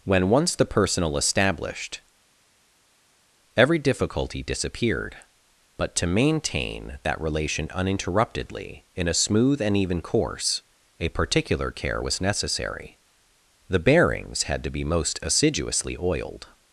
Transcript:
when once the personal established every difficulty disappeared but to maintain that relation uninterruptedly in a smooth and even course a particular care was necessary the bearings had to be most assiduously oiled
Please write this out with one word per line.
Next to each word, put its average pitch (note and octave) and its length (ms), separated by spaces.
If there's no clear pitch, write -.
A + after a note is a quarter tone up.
when F#2+ 280
once D#3 240
the C3 100
personal F2 500
established - 840
every D3+ 220
difficulty D2+ 640
disappeared C#2 720
but - 200
to F#2 100
maintain D#2 1000
that D2 160
relation D#2 520
uninterruptedly F#2+ 1120
in F2 100
a E2 80
smooth B2+ 460
and G#2 160
even F2+ 240
course - 640
a - 120
particular C#2 600
care A#1 320
was B1 220
necessary - 800
the F2+ 140
bearings C#2+ 600
had C2+ 200
to C#2+ 80
be C#2 140
most D#2+ 360
assiduously D2 760
oiled E2 500